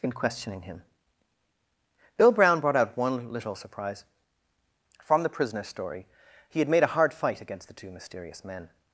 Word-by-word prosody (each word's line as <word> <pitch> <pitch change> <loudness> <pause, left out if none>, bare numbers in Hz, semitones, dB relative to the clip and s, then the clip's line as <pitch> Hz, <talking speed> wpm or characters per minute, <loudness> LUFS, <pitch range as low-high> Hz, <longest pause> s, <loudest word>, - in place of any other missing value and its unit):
In - - -2
questioning 115 -5 -6
him. 90 -1 -15 1.4
Bill 235 +2 +9
Brown 190 -7 +6
brought 145 -2 0
out - - +1
one 125 -1 -3
little 120 -1 -8
surprise. 100 0 -11 1.0
From 155 +1 +3
the 160 - -1
prisoner's 110 -11 -5
story, 95 -1 -10 0.4
he 160 - -6
had 150 -1 +1
made 165 +1 +5
a - - +6
hard 160 -3 +2
fight - - -4
against - - -13
the - - -21
two 95 - -16
mysterious 90 0 -15
men. 95 -4 -13
120 Hz, 170 wpm, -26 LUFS, 95-155 Hz, 1.4 s, Bill